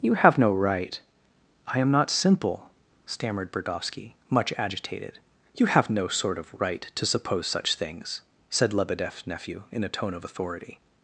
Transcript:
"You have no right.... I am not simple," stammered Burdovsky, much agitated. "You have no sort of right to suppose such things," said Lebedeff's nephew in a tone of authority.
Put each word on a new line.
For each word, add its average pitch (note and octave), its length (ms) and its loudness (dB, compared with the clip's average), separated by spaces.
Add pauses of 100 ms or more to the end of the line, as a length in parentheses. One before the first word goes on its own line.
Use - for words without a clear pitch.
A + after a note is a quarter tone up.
"You A3+ 120 4
have E3+ 240 8
no A2+ 120 6
right.... F#2+ 480 0 (680)
I - 100 -2
am C3 140 4
not C#3+ 180 4
simple," A2+ 640 2 (340)
stammered G2+ 460 -4
Burdovsky, F#2+ 640 -6 (160)
much A#2+ 260 4
agitated. - 640 -6 (360)
"You A#3+ 100 4
have - 240 4
no G2+ 180 0
sort F#2 300 -2
of - 220 -12
right F#2 360 -4
to - 100 -4
suppose G2+ 420 -2
such - 280 -2
things," - 460 -8 (280)
said G#2+ 240 2
Lebedeff's F#2 540 -4
nephew F2+ 440 -10
in A2+ 120 -4
a F#2 60 -4
tone G2 240 -6
of F2 100 -10
authority. F2 560 -8 (240)